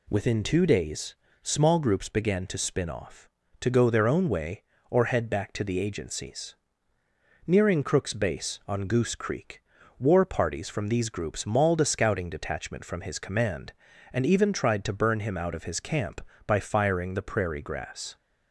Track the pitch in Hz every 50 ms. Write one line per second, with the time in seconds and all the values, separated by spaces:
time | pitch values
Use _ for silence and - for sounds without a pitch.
0 | _ - - 104 - 131 117 110 101 - - 165 185 160 127 95 80 76 76 -
1 | - - - _ _ _ _ _ _ - - - 151 156 170 170 147 120 98 92
2 | - - - 110 104 110 98 90 92 - - 98 - - - 92 90 82 65 60
3 | 62 - - - - _ _ _ _ _ _ _ - 127 123 127 123 117 110 110
4 | 107 113 139 180 190 156 101 82 76 80 95 - _ _ _ _ _ _ - 123
5 | 120 - 127 120 117 110 107 101 95 - _ - 107 101 90 90 98 104 98 -
6 | 64 - - - 69 - - - - - - _ _ _ _ _ _ _ _ _
7 | _ _ _ _ _ _ _ _ - - 175 202 214 214 185 151 135 - - 139
8 | - - - 104 104 90 73 - - - - - _ - 101 101 101 90 110 120
9 | 113 - - - - - 71 - - _ - - _ _ _ _ - - _ _
10 | 123 139 175 190 185 _ - - 95 80 71 71 92 - - 110 104 104 117 120
11 | 113 110 - 92 82 78 - - - 104 110 127 151 165 170 156 147 - - -
12 | 113 110 101 92 87 85 - - - - 80 80 - - - 62 - - - 87
13 | - 85 73 - - - 95 110 120 104 85 69 62 - - _ _ _ - -
14 | - - - 127 127 143 190 190 208 202 190 - - 120 110 98 - - 98 101
15 | 110 113 113 107 104 110 95 82 85 87 82 80 - 90 82 - - - 160 151
16 | 107 76 - - - - - _ _ - 107 101 - - - 107 104 101 95 87
17 | 87 92 95 98 - - - 110 92 85 78 73 - - 76 67 - - - -
18 | - - - _ _ _ _ _ _ _